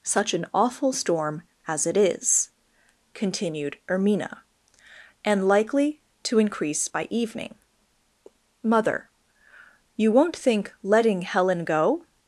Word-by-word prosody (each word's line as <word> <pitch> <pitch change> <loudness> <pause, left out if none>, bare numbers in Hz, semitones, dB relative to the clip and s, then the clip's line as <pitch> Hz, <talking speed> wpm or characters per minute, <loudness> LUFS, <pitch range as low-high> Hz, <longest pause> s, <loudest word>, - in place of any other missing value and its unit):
Such 205 0 +1
an 170 -2 -2
awful 250 +6 +1
storm 160 - -2 0.2
as 155 -1 0
it 170 - -2
is," 205 +6 +4 0.6
continued 170 -8 -4
Ermina, 195 +2 -1 0.8
"and 205 -2 +1
likely 280 +9 +2 0.2
to 230 -3 +2
increase 155 -8 0
by - - -4
evening. 230 0 -5 1.1
Mother, 225 -1 +1 0.9
you 220 -1 +3
won't 295 +8 +4
think 220 -7 0
letting 215 -2 +3
Helen 185 -2 0
go?" 165 - +1
205 Hz, 110 wpm, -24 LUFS, 175-230 Hz, 1.1 s, is